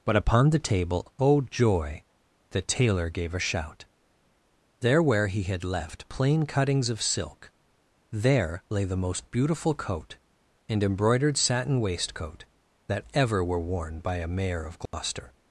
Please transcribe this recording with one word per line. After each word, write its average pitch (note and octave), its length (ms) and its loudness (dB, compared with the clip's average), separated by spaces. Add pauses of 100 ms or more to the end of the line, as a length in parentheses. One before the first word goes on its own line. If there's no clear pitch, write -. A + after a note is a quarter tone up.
But G#2+ 120 2
upon A#2 340 6
the D#3 100 4
table F2+ 600 -2
oh C#3+ 220 4
joy! F#2 600 0 (460)
the F#2+ 140 -2
tailor F#2 480 0
gave E2+ 240 -6
a F2+ 40 -2
shout - 460 -6 (960)
there, C3 200 4
where G#2+ 260 4
he G2 160 -2
had F2+ 200 -4
left F2+ 460 -6
plain D3 380 2
cuttings C#3 420 0
of A2+ 120 -4
silk - 500 -4 (600)
there G#2+ 580 0
lay G2+ 140 0
the F#2 200 -2
most F#2 260 -4
beautiful D3+ 460 0
coat - 420 -8 (500)
and G#2+ 160 0
embroidered A2+ 540 2
satin B2+ 420 0
waistcoat F2+ 680 -4 (420)
that - 260 -2
ever A2 300 2
were F2 180 0
worn E2 380 -4
by F2+ 160 -4
a E2+ 120 -4
Mayor F2+ 360 -2
of D#2+ 160 -12
Gloucester! - 540 -8 (160)